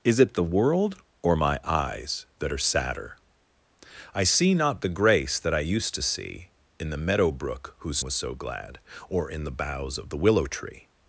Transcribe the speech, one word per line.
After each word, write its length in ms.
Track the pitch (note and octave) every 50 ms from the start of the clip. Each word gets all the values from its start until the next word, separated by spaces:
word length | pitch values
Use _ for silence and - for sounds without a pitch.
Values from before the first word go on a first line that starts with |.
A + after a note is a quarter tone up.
| _
Is 160 | A#2+ A2+ A#2+
it 140 | C3 G#2+ -
the 100 | - F2
world, 540 | E2 F2 G2 A2+ C#3 E3 F#3 G3+ G#3 F#3+ - _ _ _ _
or 140 | - E2+ E2+
my 240 | D#2 D2+ C#2+ C#2+ - -
eyes, 640 | - D#2+ D#2 C#2 B1 - A#1+ C2 - - - - _ _ _
that 120 | D2 C#2+
are 60 | C#2+
sadder? 600 | C2+ - - - C#2 B1+ B1+ B1 - G#1+ - - _ _ _ _ _ _ _ _ _ _ _ _ _ - - - - - - -
I 80 | G2+ F#2+
see 320 | F#2 - - F3 F#3 F#3+
not 260 | E3+ D3+ D3 A#2 F2+
the 80 | - F#2
grace 500 | E2+ D#2 G2+ A2 G#2+ D#2+ C2+ C2 - -
that 140 | - E2 D#2+
I 60 | D#2
used 340 | D2+ E2 G2 A2+ - - -
to 80 | -
see 480 | B1+ - - - G1+ G1+ G1+ G1+ F2+ _ _ _ _ _ _ _
In 100 | D#2+ D#2
the 80 | D2+
meadow 340 | D2 D#2+ F2 G2 G#2 F#2+ E2
brook 440 | C#2+ B1+ C#2+ C2+ B1 C2 - - - _
whose 180 | - D#2+ C#2+ -
was 120 | - C2+ -
so 200 | - - B1+ B1+
glad, 440 | C2+ - B1 B1+ G1+ G1+ - C#2+ - _ - - - - -
or 220 | F#2+ F2+ D#2 C#2+
In 140 | D#2 D#2 D2+
the 120 | D2 C2+
boughs 400 | C#2+ D2+ C#2+ C#2 C2+ C#2 C2 B1
of 140 | - G#1 A#1
the 80 | C#2+ D2
willow 260 | E2 G#2+ A2 F#2 D2
tree. 440 | - - - - - - - - _ _ _ _